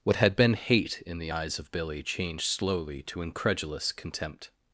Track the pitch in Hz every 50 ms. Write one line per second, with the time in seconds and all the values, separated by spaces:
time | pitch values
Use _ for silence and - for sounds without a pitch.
0 | _ 104 101 - 110 101 101 - 123 117 113 - - - 123 107 - - - -
1 | - 92 85 85 82 80 78 80 80 80 - - 76 _ - 87 82 80 76 76
2 | 73 - - - 92 85 80 80 - - - - 95 95 95 87 80 76 73 69
3 | 78 - - 90 85 85 - - - 113 98 - - 78 76 71 - - - -
4 | - 85 - - 82 78 73 _ - - _ _ _ _